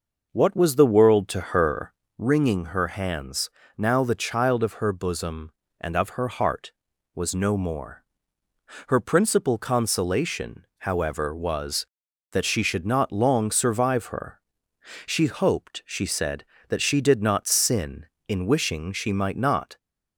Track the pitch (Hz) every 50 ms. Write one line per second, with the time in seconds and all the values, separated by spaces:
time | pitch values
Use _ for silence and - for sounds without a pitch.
0 | _ _ _ _ _ _ _ 107 143 196 - 175 180 160 131 135 147 123 101 104
1 | 110 110 110 104 98 - - 95 87 - - 92 82 76 69 - - - _ _
2 | _ _ _ - 101 123 147 151 147 127 101 90 82 80 82 92 90 82 - 101
3 | 95 92 85 76 67 65 67 - - - _ _ - _ _ - 104 113 123 131
4 | 131 120 113 - - - - 117 123 131 127 117 113 104 - - 110 104 95 90
5 | 95 90 87 - - 85 82 80 78 78 _ _ _ _ _ _ - 85 82 87
6 | 98 - - - 127 123 - - 117 82 - - - - _ _ _ _ _ _
7 | _ _ _ - 87 - - 92 98 104 104 98 92 85 80 73 64 - - -
8 | _ _ _ _ _ _ _ _ _ _ _ _ _ _ - - - - 135 123
9 | - - - 170 214 - - 202 - 139 120 110 - - 127 120 117 107 - -
10 | 92 90 92 113 170 170 - - 65 58 - - _ _ _ _ - 98 92 87
11 | 82 78 76 82 76 73 78 82 85 85 80 73 73 73 73 - - _ _ _
12 | _ _ _ _ _ _ - 95 90 - - 117 104 - - 95 82 104 123 135
13 | - - - 101 117 139 135 117 110 107 - - - 123 110 117 123 131 131 120
14 | - - - - - - - _ _ _ _ _ _ _ _ _ _ - - -
15 | - - - - 160 135 - - 196 170 98 78 _ - - - _ - - -
16 | 101 87 - - 82 73 71 73 - _ _ _ _ _ - 92 - - 143 143
17 | 123 143 135 107 104 107 101 - _ - - - - - 131 104 78 69 67 69
18 | 73 _ _ _ _ - 104 92 90 95 139 165 - - 85 78 78 90 98 -
19 | - 110 98 98 101 98 - 82 117 143 127 82 - _ - _ _ _ _ _
20 | _ _ _